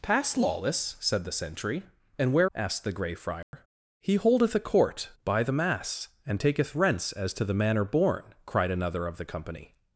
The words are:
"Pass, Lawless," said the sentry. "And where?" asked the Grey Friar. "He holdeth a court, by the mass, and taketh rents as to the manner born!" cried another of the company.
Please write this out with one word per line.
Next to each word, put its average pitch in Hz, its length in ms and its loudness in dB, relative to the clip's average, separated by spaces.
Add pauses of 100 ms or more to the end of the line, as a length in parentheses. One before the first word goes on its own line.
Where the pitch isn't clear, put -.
"Pass, 247 340 0
Lawless," 104 640 -2
said 95 260 -2
the 90 60 -6
sentry. 104 520 -6 (340)
"And 127 160 2
where?" 180 220 4
asked 104 260 -4
the 101 100 -4
Grey 87 220 -4
Friar. - 460 -10 (400)
"He 196 160 2
holdeth 226 400 4
a 170 40 4
court, - 500 2 (140)
by 107 200 2
the 123 80 0
mass, 151 560 -4 (180)
and 101 140 -2
taketh 147 340 0
rents 151 380 0
as 98 220 -4
to 117 100 -2
the 98 100 0
manner 107 300 2
born!" 143 500 0 (120)
cried 92 260 0
another 87 340 0
of 85 120 -6
the 85 80 -8
company. 80 500 -10 (200)